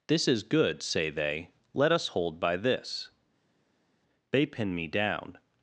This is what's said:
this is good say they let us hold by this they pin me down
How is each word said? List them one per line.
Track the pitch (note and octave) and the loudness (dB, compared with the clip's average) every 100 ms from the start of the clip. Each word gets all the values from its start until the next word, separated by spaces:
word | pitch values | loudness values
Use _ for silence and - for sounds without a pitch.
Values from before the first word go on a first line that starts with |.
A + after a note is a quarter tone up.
| - | 2
this | E3 - | 2 4
is | A#2 | 2
good | - D#3 A2 D#2 | 2 2 2 0
say | - F#2+ D#2+ | -2 0 0
they | D2+ D2 D#2 F2+ _ _ | 0 -2 -2 -8 _ _
let | - D3+ | 0 2
us | E3 - | 2 0
hold | G2 E2+ E2 | -2 -4 -2
by | F2 F2+ | -2 0
this | A#2+ A2+ - - - _ _ _ _ _ _ _ _ _ _ _ _ | 0 -2 -4 -12 -14 _ _ _ _ _ _ _ _ _ _ _ _
they | C3 | 0
pin | D3+ - G2+ | 0 -2 -4
me | F2 E2 | -4 -2
down | G2+ G#2 E2+ - F2 _ _ | 0 0 -2 -8 -18 _ _